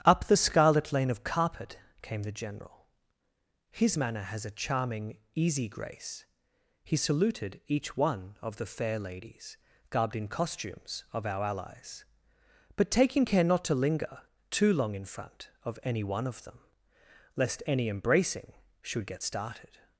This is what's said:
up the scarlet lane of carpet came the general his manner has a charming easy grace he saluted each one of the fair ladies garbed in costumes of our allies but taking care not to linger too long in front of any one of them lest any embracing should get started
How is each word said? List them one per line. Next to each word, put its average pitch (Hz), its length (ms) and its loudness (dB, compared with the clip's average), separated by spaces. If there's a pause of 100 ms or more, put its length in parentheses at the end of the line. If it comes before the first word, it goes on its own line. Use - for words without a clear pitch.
up 180 220 6
the 208 120 8
scarlet 151 540 6
lane 131 200 2
of 113 120 -4
carpet - 540 -2 (240)
came 104 220 -6
the 104 80 -4
general - 560 -12 (800)
his 214 300 2
manner 117 260 -2
has 104 220 -8
a 104 60 -8
charming 117 680 -4 (180)
easy 151 320 0
grace - 580 -12 (600)
he - 100 0
saluted 151 720 0
each - 300 -4
one 104 440 -2
of 110 160 -8
the 110 100 -6
fair 110 340 -4
ladies 92 560 -12 (340)
garbed 113 240 0
in 107 140 -4
costumes - 760 -6 (100)
of 110 140 -4
our 101 180 -2
allies - 600 -8 (720)
but - 160 2
taking 254 320 6
care 190 180 4
not 175 220 4
to 151 100 2
linger 139 460 0 (300)
too 208 220 4
long 113 220 0
in 98 100 -6
front - 440 -14 (160)
of 113 180 -6
any 113 220 0
one 104 240 -2
of - 160 -10
them - 140 -16 (760)
lest - 300 0
any 127 240 0
embracing 117 640 0 (300)
should 107 240 -4
get 92 160 -10
started - 560 -8 (220)